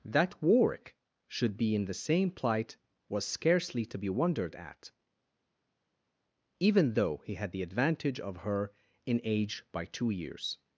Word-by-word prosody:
That - - +2
Warwick - - +4 0.3
should 110 -5 -1
be 110 -1 +2
in 100 -1 +1
the 95 - -5
same 175 - +2
plight 115 -9 -1 0.3
was - - -2
scarcely 170 -8 +2
to 115 - -9
be 100 0 -4
wondered 95 - 0
at, - - -14 1.7
even 190 - +5
though 75 - +1
he - - -6
had 105 -4 -5
the 95 +1 -4
advantage 135 - 0
of 100 -3 -8
her 100 +2 -2 0.3
in 120 -1 +2
age 105 -1 -1
by 85 -2 -5
two 115 +6 -2
years. 90 -6 -5
110 Hz, 150 wpm, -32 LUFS, 100-145 Hz, 1.7 s, even